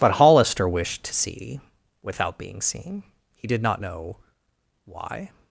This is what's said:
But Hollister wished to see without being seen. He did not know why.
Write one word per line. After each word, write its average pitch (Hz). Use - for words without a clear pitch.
But 107
Hollister 143
wished 87
to -
see -
without 92
being 98
seen. -
He -
did 113
not 101
know 87
why. -